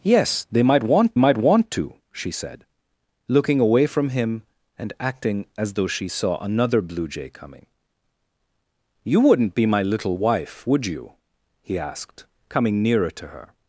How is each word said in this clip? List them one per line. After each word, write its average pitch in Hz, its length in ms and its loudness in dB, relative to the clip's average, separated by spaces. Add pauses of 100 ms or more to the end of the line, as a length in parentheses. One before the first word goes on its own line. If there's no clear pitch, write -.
"Yes, 202 480 0
they 117 120 4
might 131 200 4
want 170 340 2
might 127 200 4
want 180 340 2
to," - 240 -6 (160)
she - 200 -8
said, - 340 -12 (640)
looking 139 320 2
away 120 280 4
from 143 220 -2
him 113 340 -4 (340)
and 107 220 -10
acting 117 480 -4 (100)
as 107 160 -4
though 98 140 0
she 95 200 -6
saw 90 320 -4
another 113 420 0
Blue 85 260 -6
Jay 71 220 -12
coming. 69 360 -20 (1400)
"You 151 180 2
wouldn't 143 340 4
be 113 100 2
my 104 180 2
little 98 340 -2
wife, 101 500 -4
would 135 200 0
you?" 71 260 -10 (480)
he 92 180 -6
asked, - 460 -12 (240)
coming 107 340 0
nearer 110 280 0
to - 180 -16
her. - 260 -20 (140)